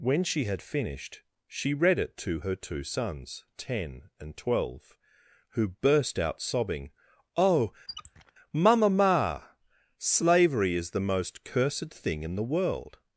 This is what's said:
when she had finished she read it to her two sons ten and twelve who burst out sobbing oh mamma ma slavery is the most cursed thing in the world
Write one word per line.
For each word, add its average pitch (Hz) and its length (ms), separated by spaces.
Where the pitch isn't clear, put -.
when 139 220
she 151 220
had 101 180
finished 95 580
she - 280
read 160 240
it - 180
to 82 220
her 92 180
two 71 300
sons 80 600
ten 76 540
and 78 160
twelve 78 600
who 110 120
burst 139 500
out 82 240
sobbing 87 520
oh 170 380
mamma 214 380
ma 180 540
slavery 160 760
is 85 180
the 98 100
most 95 420
cursed 139 480
thing 78 300
in 82 140
the 104 60
world 123 560